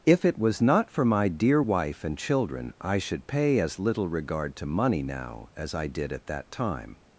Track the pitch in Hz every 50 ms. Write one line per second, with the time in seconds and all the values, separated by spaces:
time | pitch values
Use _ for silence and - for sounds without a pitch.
0 | _ 156 170 175 - 87 - - 110 113 104 - 117 123 151 208 226 - - -
1 | 131 117 107 101 104 98 82 76 110 123 143 151 139 107 98 90 80 76 76 -
2 | - 80 78 - - - 143 135 120 78 67 64 62 62 - _ - 95 98 98
3 | - - 87 71 - - 135 143 147 147 139 113 85 76 - - 95 113 110 107
4 | 98 85 82 80 76 69 80 78 76 73 67 - 76 71 76 95 120 135 104 76
5 | 67 67 67 65 64 60 57 55 55 - _ - 78 73 - 80 78 73 65 80
6 | 73 69 69 65 _ - 76 71 - _ - - 127 107 78 62 53 52 52 -
7 | _ _ _